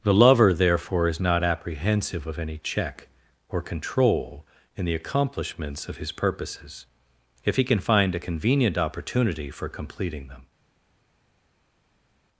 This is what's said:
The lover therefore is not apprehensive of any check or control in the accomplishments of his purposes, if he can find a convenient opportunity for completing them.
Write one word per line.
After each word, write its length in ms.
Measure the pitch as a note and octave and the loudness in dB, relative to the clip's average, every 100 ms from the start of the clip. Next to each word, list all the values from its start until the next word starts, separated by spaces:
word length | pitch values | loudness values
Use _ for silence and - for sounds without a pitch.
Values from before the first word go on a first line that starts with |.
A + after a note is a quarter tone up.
The 120 | G#2 | 4
lover 360 | G2 A#2+ B2 G#2 | 8 8 8 6
therefore 560 | E2+ F2+ F2 - F2+ E2+ | 6 2 2 0 0 0
is 120 | D#2+ | 0
not 240 | F2+ F2 | 0 2
apprehensive 800 | F2 E2 F2 D2 F#2 G#2 - E2+ | 0 -2 -6 -4 0 0 -2 -6
of 140 | D#2 D#2+ | -6 -6
any 180 | D#2 D#2+ | -6 -8
check 500 | - - D#2+ - - _ _ _ _ | -6 -4 -4 -8 -20 _ _ _ _
or 120 | F2+ | -6
control 840 | - E2+ - - B2 E2 - C#2+ - _ _ | -4 -8 -4 2 2 2 -4 -14 -18 _ _
in 100 | - | -6
the 100 | F2 | -4
accomplishments 920 | E2 - C#3+ C#3 - D#2 - D2 D2 - | -4 -4 -2 -2 -4 -8 -6 -8 -8 -10
of 100 | E2 | -10
his 140 | E2 | -10
purposes, 760 | - G2+ - D#2 - D2+ - - _ _ _ _ _ | -2 -4 -2 -10 -10 -16 -20 -20 _ _ _ _ _
if 100 | - | -2
he 80 | A#2 | 0
can 160 | B2+ G2 | 2 0
find 360 | - G#2+ G2 | 4 4 4
a 40 | F2 | 0
convenient 600 | - E2 G#2+ C#3 A#2 D#2 | -4 -2 0 2 2 0
opportunity 760 | E2 - - B2 A#2 D2+ C#2+ | -2 -4 -4 0 0 -2 -8
for 160 | - F#2 | -8 -10
completing 600 | - D2+ - F#2 D2 C2+ | -8 -10 -6 -6 -6 -12
them. 160 | C2 - _ _ _ _ _ _ _ _ _ _ _ _ _ _ _ _ _ _ | -16 -20 _ _ _ _ _ _ _ _ _ _ _ _ _ _ _ _ _ _